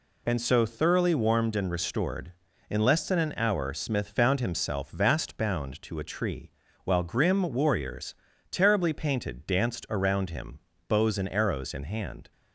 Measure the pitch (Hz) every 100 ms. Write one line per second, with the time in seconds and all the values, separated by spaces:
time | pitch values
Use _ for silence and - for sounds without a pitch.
0 | _ _ - 120 - 123 113 - 165 180
1 | 180 156 110 113 113 104 95 85 - 110
2 | 80 65 80 - _ _ _ 104 110 160
3 | - 180 156 - 113 85 67 - - 107
4 | 101 - 120 135 113 85 - 69 67 82
5 | 104 156 - - 107 87 69 - - 80
6 | 73 - 110 78 - _ _ _ - 90
7 | 87 117 165 196 175 120 151 98 64 64
8 | - - _ _ _ - 196 208 170 151
9 | 151 135 - 62 - 92 117 - - 104
10 | 95 98 92 76 55 69 _ _ _ 107
11 | 110 101 95 92 107 69 65 69 71 110
12 | 82 55 - _ _